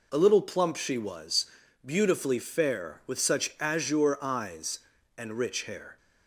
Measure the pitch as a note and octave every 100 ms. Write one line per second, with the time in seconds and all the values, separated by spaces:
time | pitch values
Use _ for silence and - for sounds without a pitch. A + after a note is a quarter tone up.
0 | _ C#3+ G3 G#3 G3 F3+ F3 D3+ - B2+
1 | G#2 E2+ D#2 - - - _ _ B2+ E3
2 | G#3 D#3+ C#3 B2 - - D3+ G#2+ E2+ D2+
3 | - B2+ - C#3+ - - D3+ D#3+ C#3 D3+
4 | D3 C#3 C#3 B2+ G2+ E2 - - _ _
5 | _ - A#2 A2+ A2+ - - F2+ - -
6 | _ _